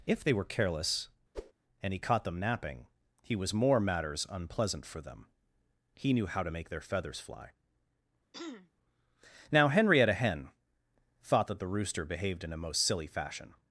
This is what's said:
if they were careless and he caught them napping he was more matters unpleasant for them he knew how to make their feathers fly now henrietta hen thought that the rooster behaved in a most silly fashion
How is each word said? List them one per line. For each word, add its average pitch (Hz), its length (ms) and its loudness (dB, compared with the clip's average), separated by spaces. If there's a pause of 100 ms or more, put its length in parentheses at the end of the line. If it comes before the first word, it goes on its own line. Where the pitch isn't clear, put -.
if 220 160 0
they 147 100 4
were 98 120 2
careless 87 640 0 (760)
and 95 80 -2
he 92 80 -4
caught 113 240 2
them 87 160 -4
napping 80 480 -4 (340)
he 117 140 -2
was 95 180 -2
more 123 260 4
matters 82 500 -2
unpleasant 90 560 -4
for 80 160 -10
them 58 260 -16 (680)
he 135 180 2
knew 107 140 2
how 95 160 -2
to 82 80 -4
make 82 200 -8
their 80 120 -6
feathers 80 380 -4
fly - 320 -14 (2000)
now 147 180 6
henrietta 147 440 6
hen 90 380 0 (720)
thought 113 260 2
that 98 120 -6
the 92 80 -4
rooster 95 360 -2
behaved 87 400 -4
in 80 80 -6
a 80 60 -6
most 82 260 -2
silly 85 220 0
fashion - 480 -8 (160)